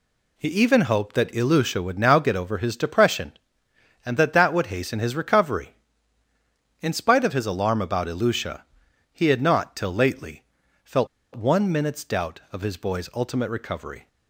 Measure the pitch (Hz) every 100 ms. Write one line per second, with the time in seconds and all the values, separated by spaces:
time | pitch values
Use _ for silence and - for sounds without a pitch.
0 | _ _ _ _ 151 180 233 254 143 107
1 | 104 123 117 117 123 160 120 98 90 92
2 | 117 151 139 95 90 104 120 - 147 -
3 | 208 - 76 _ _ _ _ _ _ _
4 | 123 120 156 170 175 170 117 92 87 110
5 | 117 139 160 214 165 98 - _ _ _
6 | _ _ _ _ _ _ _ _ 165 -
7 | - 254 240 135 110 90 104 113 90 95
8 | 85 85 120 113 85 - _ _ _ _
9 | _ _ 160 127 156 135 - - 98 92
10 | 131 - 80 76 _ _ _ _ _ 139
11 | 113 _ _ 123 110 180 202 156 147 -
12 | - 98 82 - _ 95 104 95 101 90
13 | 87 120 123 131 113 113 - 85 76 71
14 | _ _